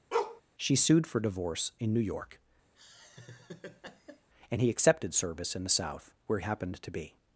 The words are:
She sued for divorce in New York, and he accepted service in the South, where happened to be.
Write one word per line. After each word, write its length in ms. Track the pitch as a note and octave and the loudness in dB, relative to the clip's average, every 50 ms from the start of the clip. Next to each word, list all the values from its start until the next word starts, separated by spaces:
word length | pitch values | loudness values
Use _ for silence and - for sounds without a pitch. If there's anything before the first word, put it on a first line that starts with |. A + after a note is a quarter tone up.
| _ _ - A4+ - - - - _ _ _ - | _ _ 0 0 0 0 -8 -18 _ _ _ -8
She 160 | - - C#3+ | 0 2 2
sued 300 | B2+ - - D#3 E3 D#3+ | 4 6 6 6 6 6
for 140 | - - A#2 | 2 -2 -2
divorce 520 | G#2+ A2 F#2 F#2 F2 E2+ D#2+ - - - _ | -2 0 -2 -2 -6 -4 -4 -4 -6 -6 _
in 160 | _ A#2+ A2 A2 | _ -2 0 0
New 60 | A#2 | 0
York, 420 | A2+ F#2+ D#2 - - - - - _ _ _ _ _ _ _ _ - - - - - - - - - - B2 - - _ - - - F#3 - _ - - - _ _ - C#4+ _ _ _ _ _ - _ | 0 0 -4 -6 -8 -12 -18 -20 _ _ _ _ _ _ _ _ -20 -20 -20 -20 -20 -20 -20 -20 -20 -20 -20 -20 -18 _ -16 -16 -16 -18 -18 _ -20 -20 -20 _ _ -20 -20 _ _ _ _ _ -8 _
and 100 | - G2+ | 0 2
he 80 | B2+ A#2 | 2 2
accepted 460 | G#2+ - - D#3+ D#3+ - - F#2 - | 4 6 4 4 4 4 -2 -2 0
service 420 | - - E2+ E2 E2 F2 - - | 0 0 -2 -6 -6 -6 -6 -4
in 80 | F#2+ F#2 | -4 0
the 60 | F#2 | 0
South, 420 | - - E2+ D2+ D2+ - - - _ _ _ | 0 0 0 -4 -8 -10 -14 -20 _ _ _
where 140 | - A2 G2+ | -2 -2 -2
happened 420 | E2+ G#2+ G#2+ - - F2+ F2 - | 0 -4 -4 -4 -4 -8 -8 -10
to 100 | - - | -12 -10
be. 240 | F2 F#2+ D#2 D2 _ _ _ _ _ | -8 -8 -10 -10 _ _ _ _ _